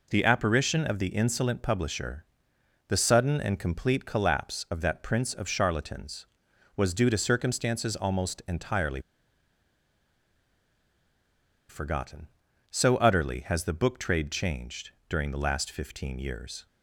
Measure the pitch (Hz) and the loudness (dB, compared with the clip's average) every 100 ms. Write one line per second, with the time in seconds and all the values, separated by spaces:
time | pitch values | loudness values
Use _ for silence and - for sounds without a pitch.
0 | _ 104 110 123 110 120 - 160 156 104 | _ 2 4 4 4 4 4 0 0 0
1 | 92 92 117 - 123 117 - 104 76 - | 0 2 0 2 -2 -2 -2 -2 -2 -4
2 | 62 65 - _ _ _ _ _ _ 95 | -8 -10 -14 _ _ _ _ _ _ 0
3 | - 117 131 147 104 98 90 85 127 131 | 6 6 6 0 0 0 0 0 0 0
4 | - 110 95 71 - - - 85 85 - | 0 0 2 2 -2 -12 -6 -2 -2 -2
5 | - 113 127 - - - 95 80 - - | -2 0 0 -6 -6 0 0 0 -6 -12
6 | - - - _ _ _ _ - 95 87 | -12 -16 -18 _ _ _ _ 0 0 4
7 | 123 107 - 120 127 - 120 117 117 104 | 4 4 2 0 0 -2 -2 -2 -4 -2
8 | 98 95 90 - - 85 - 104 76 67 | -2 0 -2 -6 -6 -6 -2 -2 -2 -4
9 | - _ _ _ _ _ _ _ _ _ | -12 _ _ _ _ _ _ _ _ _
10 | _ _ _ _ _ _ _ _ _ _ | _ _ _ _ _ _ _ _ _ _
11 | _ _ _ _ _ _ _ - 76 76 | _ _ _ _ _ _ _ -8 -4 -2
12 | 64 73 80 _ _ _ _ - 127 127 | -4 -12 -18 _ _ _ _ 2 4 6
13 | 117 95 69 64 - 85 87 80 127 - | 6 6 0 -6 -2 -2 -2 0 0 0
14 | - 85 76 - 92 67 60 - - _ | 0 0 0 -4 -4 -4 -8 -12 -16 _
15 | _ 82 73 67 71 69 - - 71 - | _ -2 -2 -2 -2 -2 -4 -8 -10 -8
16 | 71 65 67 57 62 - - _ | -8 -6 -6 -8 -10 -16 -18 _